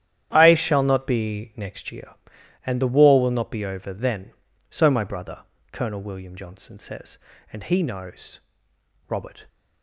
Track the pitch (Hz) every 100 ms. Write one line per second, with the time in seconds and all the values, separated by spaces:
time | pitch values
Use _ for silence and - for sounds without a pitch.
0 | _ _ _ 160 165 165 - 143 135 135
1 | - 120 110 104 107 - 98 - - 117
2 | - - _ - - _ - 127 127 131
3 | 147 135 127 123 - 110 98 95 98 95
4 | 123 104 95 _ _ _ _ - 156 127
5 | 101 95 87 78 _ _ _ - 120 101
6 | 101 95 92 92 90 92 - 104 - 117
7 | - - _ - _ 110 - 185 147 98
8 | 92 - - - _ _ _ _ _ _
9 | _ 104 - - - _ _ _